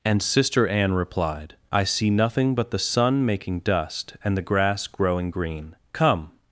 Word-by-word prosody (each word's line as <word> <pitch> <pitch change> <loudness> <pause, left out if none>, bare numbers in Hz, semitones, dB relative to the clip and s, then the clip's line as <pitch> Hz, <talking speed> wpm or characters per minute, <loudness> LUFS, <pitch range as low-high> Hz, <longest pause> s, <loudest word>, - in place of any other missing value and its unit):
And 105 -2 +2
sister 130 +2 +3
Anne 100 -1 +1
replied, 85 -4 -4
"I 100 -1 +3
see 105 +2 +1
nothing 115 +5 +2
but 120 0 -2
the 95 - -2
sun 125 +6 +2
making 95 -6 -2
dust, - - -3
and 105 -1 0
the 95 - -2
grass 100 +2 0
growing 90 -2 -1
green." 80 -3 -7 0.2
"Come 80 -2 +1
100 Hz, 165 wpm, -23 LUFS, 90-110 Hz, 0.2 s, sister